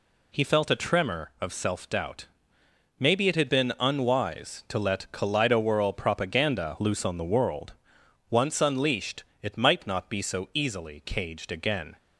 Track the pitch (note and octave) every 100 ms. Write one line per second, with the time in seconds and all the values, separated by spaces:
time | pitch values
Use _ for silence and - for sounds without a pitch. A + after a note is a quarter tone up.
0 | _ _ _ - C#3 D#3 D3+ C3 - F3
1 | C#3+ E2+ D#2 _ F#2 - G2 F#2 - G#2
2 | D#2 - - _ _ _ _ _ _ _
3 | C3+ F#3+ F#3+ D#3+ C#3 C3+ B2+ A#2 B2+ C#3+
4 | A#2+ B2+ G2 - - - _ A2+ G2+ F#2+
5 | - - G2+ G#2+ A#2 A#2 A2 G#2+ G2+ -
6 | - G#2 F#2+ A#2+ D3+ A2 D#2+ D2 G#2+ G2+
7 | G2 F2 E2+ A2+ A2 D2 - - _ _
8 | _ _ _ A#2 C#3+ - D3 C3 D3+ G#2+
9 | - - - _ G#2 - B2 F3 - F#2
10 | - G#2 - F#2+ F#2 D3+ C#3+ F#2+ D#2+ D2
11 | - - E2+ D#2+ - D#2+ G#2+ G2+ D2 -
12 | _